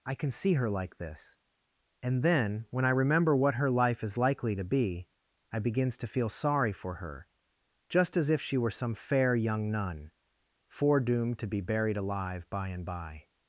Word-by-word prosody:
I 135 +1 -4
can 145 -1 -3
see 190 +9 +3
her 125 -8 +1
like 95 -2 -5
this; 80 -3 -11 0.7
and 125 0 0
then, 115 -10 +2
when 130 +1 0
I - - +5
remember 150 +5 +4
what 140 0 +3
her 140 +3 +1
life 125 -2 +2
is 105 -1 -5
likely 125 -3 +1
to 95 - -4
be, 90 -4 -1 0.4
I 115 - -3
begins 120 +2 0
to 120 - -6
feel 115 0 -1
sorry 140 -2 +1
for 90 -1 -8
her, 80 -6 -11 0.6
just 180 +1 +2
as 155 -3 +2
if 155 -3 +3
she 135 - -1
were 115 -2 +1
some 115 +1 -3
fair 130 +2 +2
young 110 -2 0
nun, 85 -8 -5 0.6
foredoomed 120 -5 +1
to 110 - -4
be 105 -1 -2
buried 110 +2 -1
alive 95 -3 -5
by 95 -1 -4
and 90 -2 -8
by. 80 -4 -9
115 Hz, 185 wpm, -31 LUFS, 100-130 Hz, 0.7 s, I